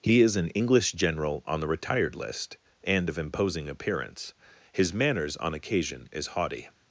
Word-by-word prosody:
He 115 +2 +8
is 115 -2 +7
an 85 -4 0
English 120 +6 +4
General 80 -4 0
on 80 +1 -2
the 80 - -3
Retired 80 +1 0
List, - - -7 0.3
and 95 -2 +2
of 85 - -3
imposing 80 -1 -2
appearance: 70 - -5 0.4
his 95 0 +2
manners 105 - +1
on 85 -1 -3
occasion 75 - -3
is - - -5
haughty. - - -3
85 Hz, 165 wpm, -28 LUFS, 80-100 Hz, 0.4 s, He